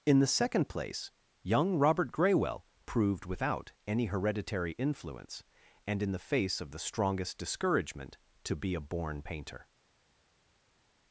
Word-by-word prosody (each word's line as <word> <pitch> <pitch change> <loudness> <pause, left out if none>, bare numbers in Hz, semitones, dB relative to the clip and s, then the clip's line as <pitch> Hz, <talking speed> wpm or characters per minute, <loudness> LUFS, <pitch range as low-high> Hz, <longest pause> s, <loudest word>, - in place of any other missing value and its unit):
In 140 -2 +8
the 135 - +6
second 240 - +3
place, - - -6 0.3
young 190 -2 +3
Robert 155 +5 +4
Graywell 190 +4 +3 0.2
proved 100 -6 +1
without 90 +1 -2 0.2
any 115 +3 +1
hereditary 100 -3 -1
influence, 140 - -5 0.4
and 105 -1 -1
in 100 -1 0
the 95 - -3
face 95 0 0
of 70 - -9
the 80 - -10
strongest 95 -1 -1
discouragement - - -1 0.3
to - - -1
be 95 -2 -2
a 85 - -4
born 75 -1 -5
painter! 75 -2 -10
100 Hz, 135 wpm, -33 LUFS, 90-135 Hz, 0.4 s, In